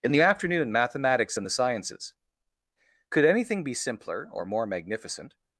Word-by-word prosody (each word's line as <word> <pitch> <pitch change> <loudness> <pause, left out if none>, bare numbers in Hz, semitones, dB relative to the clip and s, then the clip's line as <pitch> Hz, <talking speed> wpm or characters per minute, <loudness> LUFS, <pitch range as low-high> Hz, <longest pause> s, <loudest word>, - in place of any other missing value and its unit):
In 120 - +1
the 145 +2 +6
afternoon 175 - +3
mathematics 125 +2 +2
and 100 - -5
the 95 - -9
sciences. 125 - -2 1.0
Could - - +3
anything 225 -6 +3
be 135 -4 -5
simpler 120 -2 -6
or - - -8
more 110 +4 -2
magnificent? 95 +2 -8
125 Hz, 150 wpm, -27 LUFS, 110-170 Hz, 1.0 s, the